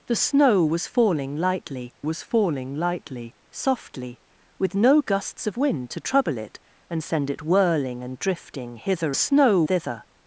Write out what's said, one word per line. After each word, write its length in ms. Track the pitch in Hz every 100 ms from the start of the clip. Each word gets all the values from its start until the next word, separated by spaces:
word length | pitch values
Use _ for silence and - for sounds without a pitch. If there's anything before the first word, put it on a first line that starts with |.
| -
The 80 |
snow 500 | 233 - 277 277 202
was 220 | 160 170 -
falling 480 | - 220 156 135
lightly 580 | 147 180 185 - 131 123 _
was 240 | 147 160
falling 500 | - 233 196 139 131
lightly, 600 | 143 175 180 - 123 117 _ _
softly, 680 | - 262 262 - - 123 120 _ _ _ _
with 160 | 185
no 280 | 196 233 302
gusts 440 | - 196 - - 214
of 100 | 226
wind 340 | 285 156 123
to 100 | -
trouble 380 | - 277 220 117
it 220 | 107 - _ _ _
and 140 | 165
send 280 | - 156 139
it 120 | 135
whirling 600 | 156 190 185 160 131 123
and 160 | 127 131
drifting 580 | 190 180 - 139 120 120
hither 380 | 196 185 156
snow 500 | 139 - 277 269 190 156
thither. 380 | 185 - 113 - _